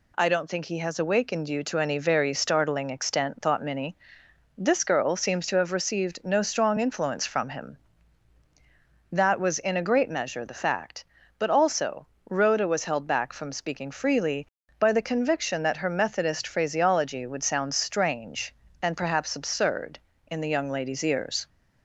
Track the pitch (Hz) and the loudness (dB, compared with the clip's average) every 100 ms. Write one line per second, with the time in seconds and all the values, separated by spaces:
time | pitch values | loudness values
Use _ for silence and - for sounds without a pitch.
0 | _ - 175 170 160 175 160 165 165 165 | _ 0 2 2 0 -6 -4 -4 -4 -2
1 | 160 208 254 165 147 147 143 165 151 143 | 2 2 2 -4 -2 -4 -2 -2 0 0
2 | 151 160 139 139 - 156 151 143 139 131 | 2 4 2 0 2 2 2 0 -4 -4
3 | - 156 139 - 160 143 147 135 143 - | -2 0 -2 0 0 0 0 -4 -6 -10
4 | - - - _ _ - 202 359 - 165 | -20 -20 -20 _ _ -2 2 2 4 4
5 | 123 175 - 180 - 190 175 180 - 208 | 4 0 0 0 2 2 2 0 -2 -2
6 | 185 - 185 202 208 - 220 214 247 - | -2 -4 0 0 0 2 2 2 0 0
7 | 147 113 - 139 131 143 65 - _ _ | -2 -2 -2 -2 -4 -8 -12 -16 _ _
8 | _ _ _ _ _ _ _ _ _ _ | _ _ _ _ _ _ _ _ _ _
9 | _ 175 190 196 185 165 196 185 175 254 | _ 2 4 4 2 0 -2 -2 4 4
10 | 269 156 123 123 117 - 160 104 - - | 4 -2 -4 -6 -8 -2 0 0 -4 -16
11 | - _ - _ 214 240 311 - 120 - | -18 _ -20 _ 2 4 4 2 -4 -4
12 | 151 _ - 185 214 214 190 160 - 151 | -16 _ -6 2 4 4 2 0 0 -2
13 | 143 135 123 - 147 139 - 143 139 - | 0 0 0 -6 -8 -6 -8 -8 -10 -2
14 | 269 269 165 139 143 _ _ _ 220 220 | 0 2 2 -4 -8 _ _ _ 2 2
15 | 220 247 247 320 - 165 160 156 180 175 | 0 0 2 0 0 0 0 0 -2 0
16 | 214 - 165 156 - 170 156 156 180 180 | 0 0 -2 -2 -4 -2 0 2 4 4
17 | 143 135 123 139 - 147 139 - - 208 | 0 -4 -8 -6 -2 -2 -2 -4 -2 0
18 | 180 120 113 - - _ - _ 175 165 | 0 0 -8 -10 -10 _ -20 _ -4 -2
19 | 170 160 - 147 - - 185 95 - - | 0 0 0 -8 -6 0 0 0 -8 -14
20 | _ _ _ 160 151 147 139 135 131 135 | _ _ _ -6 0 0 0 -4 -4 -2
21 | 160 135 - - - _ _ _ | 0 0 -2 -6 -8 _ _ _